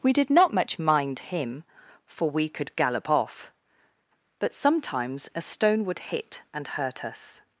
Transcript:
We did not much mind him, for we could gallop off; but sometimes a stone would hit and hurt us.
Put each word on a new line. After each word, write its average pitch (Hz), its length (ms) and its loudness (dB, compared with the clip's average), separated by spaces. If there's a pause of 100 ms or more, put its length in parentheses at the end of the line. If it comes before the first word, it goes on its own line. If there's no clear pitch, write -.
We 262 100 6
did 277 180 4
not 339 200 6
much - 280 0
mind 147 500 2
him, 139 340 -4 (420)
for - 240 -2
we 156 200 -2
could - 260 -6
gallop 123 320 0
off; 135 460 0 (840)
but - 160 -4
sometimes 139 800 0
a 165 60 -4
stone 214 440 2
would 180 140 -4
hit - 420 -8 (100)
and 147 180 -8
hurt 131 360 -4
us. - 380 -10 (160)